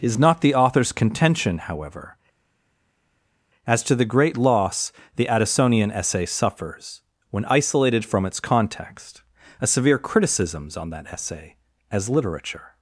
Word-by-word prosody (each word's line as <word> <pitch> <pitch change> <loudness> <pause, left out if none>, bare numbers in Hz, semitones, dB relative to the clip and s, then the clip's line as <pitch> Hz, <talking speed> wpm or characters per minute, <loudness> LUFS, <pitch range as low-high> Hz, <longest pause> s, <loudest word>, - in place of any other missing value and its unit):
Is 115 -2 -1
not 165 +4 +5
the 145 -1 +4
author's 130 0 +3
contention, 115 - +1
however, 75 -3 -12 1.5
as 115 0 +2
to 140 - +3
the 125 0 +1
great 135 +6 +2
loss 120 -6 +1 0.2
the 120 - 0
Addisonian 110 -1 +2
essay 100 -3 -1
suffers - - -5 0.3
when 100 +3 -4
isolated 130 -4 +2
from 100 -4 -1
its 95 - -6
context 115 -4 -3 0.4
a - - -2
severe 135 +1 +4
criticisms 85 - -1
on 80 0 -9
that 80 -3 -13
essay - - -10 0.4
as 100 +2 -3
literature? 155 +5 -4
115 Hz, 130 wpm, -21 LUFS, 100-135 Hz, 1.5 s, not